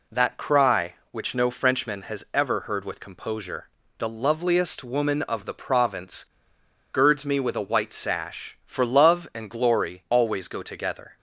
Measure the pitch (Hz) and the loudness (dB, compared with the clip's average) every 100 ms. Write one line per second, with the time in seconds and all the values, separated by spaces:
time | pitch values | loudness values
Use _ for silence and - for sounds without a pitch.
0 | _ 117 123 - - 143 135 107 87 - | _ 0 0 0 2 4 6 4 0 -10
1 | _ 113 - 127 123 - 131 127 - 101 | _ -8 -4 0 0 2 0 0 -4 -8
2 | - 107 - 139 139 107 - 101 98 - | -8 -10 -2 -2 0 -2 -2 -6 -4 -10
3 | - 92 117 110 90 82 - _ _ _ | -14 -10 -6 -6 -6 -10 -12 _ _ _
4 | 113 110 131 156 175 175 175 - 123 135 | -6 0 0 0 0 0 0 -6 -4 -2
5 | 147 147 - 110 101 - - 127 120 98 | 0 0 -2 -4 -6 -12 0 2 2 -2
6 | 92 - - _ _ _ _ _ _ - | -10 -12 -12 _ _ _ _ _ _ 4
7 | 143 143 143 139 127 110 101 110 113 - | 4 4 0 0 0 -2 0 0 0 -4
8 | 107 87 82 - - - _ - 120 135 | -2 -4 -6 -12 -16 -20 _ -2 4 8
9 | 156 175 170 113 110 117 120 113 87 90 | 8 6 -4 -12 -10 0 2 2 0 -6
10 | _ 123 117 101 90 104 - 92 95 85 | _ 2 2 -2 -4 -8 -8 -6 -6 -6
11 | - _ | -14 _